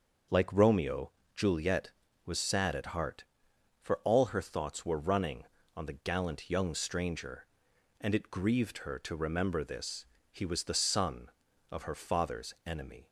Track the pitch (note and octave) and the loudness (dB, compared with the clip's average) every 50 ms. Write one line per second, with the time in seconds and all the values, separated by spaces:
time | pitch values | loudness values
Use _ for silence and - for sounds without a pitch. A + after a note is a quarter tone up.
0 | _ _ _ _ _ _ F#2 F2+ F#2 - F#2 F#2 G#2 A2+ A2 F#2 D2+ C2 C2 C2 | _ _ _ _ _ _ 4 4 4 4 6 8 8 8 8 6 2 0 -2 -4
1 | C2+ - _ _ _ _ _ - A2 G2+ F2 D#2 D#2 F2+ F#2+ D2+ - - _ _ | -6 -8 _ _ _ _ _ 0 2 2 2 4 2 2 2 2 0 -6 _ _
2 | _ _ _ _ _ - E2+ - - - - G2 F#2+ F2 C#2+ C#2 - - - E2+ | _ _ _ _ _ -6 -4 -4 -2 0 2 2 2 2 0 -4 -6 -4 -4 -2
3 | D#2+ C2 - - - _ _ _ _ _ _ _ _ _ _ _ _ - - - | -4 -4 -6 -12 -20 _ _ _ _ _ _ _ _ _ _ _ _ -2 -2 0
4 | - G2+ A2 C3 B2+ G2+ - G2 F2 - - F2+ D2+ D2 - - - E2+ E2 D2+ | 2 4 6 6 6 4 0 -2 -4 -2 -4 -4 -4 -2 -6 -6 -2 -2 -2 0
5 | D2+ F2+ G2 G2+ F#2 D#2 C2 A#1+ - - _ _ _ _ _ F2+ D#2+ D2+ C#2+ C2+ | 2 2 2 2 2 0 -4 -8 -14 -18 _ _ _ _ _ -8 -8 -8 -10 -6
6 | _ F#2+ F2 F#2 F#2 E2+ D2+ - - - E2+ F#2 F#2+ F2 D2+ - - - - F2 | _ -2 0 0 0 -2 -4 -6 -4 0 0 2 2 0 -2 -4 -4 -2 -2 -2
7 | F2+ F2 E2 - - C2 B1+ - - _ _ _ _ _ _ _ _ _ _ _ | 0 -2 -2 -4 -8 -10 -12 -14 -16 _ _ _ _ _ _ _ _ _ _ _
8 | - G#2+ G2+ G#2+ - _ - F#2+ F2+ G#2+ A#2+ B2+ A#2 - - - - - C2+ B1+ | -2 0 0 0 -2 _ -6 0 0 2 2 2 0 -2 -4 -10 -8 -8 -8 -8
9 | - - E2+ D2+ D#2 D#2 E2 F2 F#2+ G2 E2+ D#2+ C#2+ - B1+ A#1+ - - - - | -6 -8 -4 -2 -2 0 0 0 0 2 0 -2 -2 -4 -6 -8 -6 -8 -8 -10
10 | - _ _ _ _ _ _ - G#2 E2 E2+ - - - E2+ - - - - G#2+ | -14 _ _ _ _ _ _ -6 -4 -2 -2 -4 -4 -2 -2 0 0 2 2 2
11 | F#2+ D#2+ C2 A#1+ A#1+ - _ _ _ _ _ _ _ _ D#2+ D#2+ - - D2 - | 0 0 -2 -8 -14 -18 _ _ _ _ _ _ _ _ -10 -8 -6 -8 -8 -8
12 | - - F#2 F2 E2+ D2+ B1 A1+ A#1+ - - _ _ E2+ E2 D2+ C2+ B1+ A#1+ B1 | -4 -2 0 0 2 0 -2 -8 -10 -12 -14 _ _ -8 -8 -8 -8 -10 -14 -18
13 | - _ | -20 _